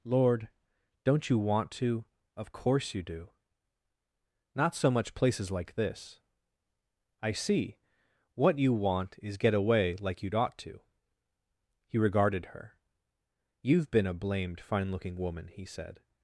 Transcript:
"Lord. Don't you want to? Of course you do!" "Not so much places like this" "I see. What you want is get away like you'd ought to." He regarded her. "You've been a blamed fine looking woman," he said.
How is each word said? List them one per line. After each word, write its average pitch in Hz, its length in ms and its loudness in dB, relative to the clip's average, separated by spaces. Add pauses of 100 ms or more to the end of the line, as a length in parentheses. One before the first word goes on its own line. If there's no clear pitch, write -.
"Lord. 120 460 2 (540)
Don't 151 260 2
you 123 80 4
want 104 340 2
to? 117 340 -4 (300)
Of 107 160 -12
course - 420 0
you 95 100 -6
do!" 82 280 -12 (1200)
"Not 156 200 0
so - 140 2
much 120 240 2
places 113 380 0
like 87 240 -6
this" - 440 -4 (1000)
"I 110 100 -2
see. 120 460 -2 (560)
What 147 240 2
you 131 160 4
want 95 460 0
is 101 180 -10
get 110 160 4
away 101 420 2
like 95 260 -6
you'd 98 140 -4
ought 120 240 -2
to." - 220 -16 (1040)
He 117 100 -2
regarded 101 480 2
her. - 340 -20 (840)
"You've 156 300 2
been 104 140 4
a 92 80 -2
blamed 92 460 -4
fine 95 320 -2
looking 90 240 -6
woman," 85 320 -6
he 92 180 -14
said. 85 360 -14 (220)